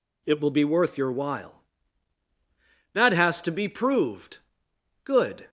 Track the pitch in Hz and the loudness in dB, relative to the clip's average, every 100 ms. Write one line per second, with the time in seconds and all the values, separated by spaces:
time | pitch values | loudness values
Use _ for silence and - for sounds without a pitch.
0 | _ _ - 151 147 139 147 165 170 - | _ _ -4 0 0 0 2 2 0 -2
1 | 135 123 143 127 85 - _ _ _ _ | -4 -4 -6 -8 -10 -20 _ _ _ _
2 | _ _ _ _ _ _ _ _ _ 190 | _ _ _ _ _ _ _ _ _ 2
3 | 240 170 175 160 175 160 202 - 247 262 | 2 4 2 2 -4 -4 -6 -2 0 2
4 | 135 95 - - _ _ _ _ _ _ | 0 -4 -16 -20 _ _ _ _ _ _
5 | - 262 127 - - | 0 2 2 -6 -18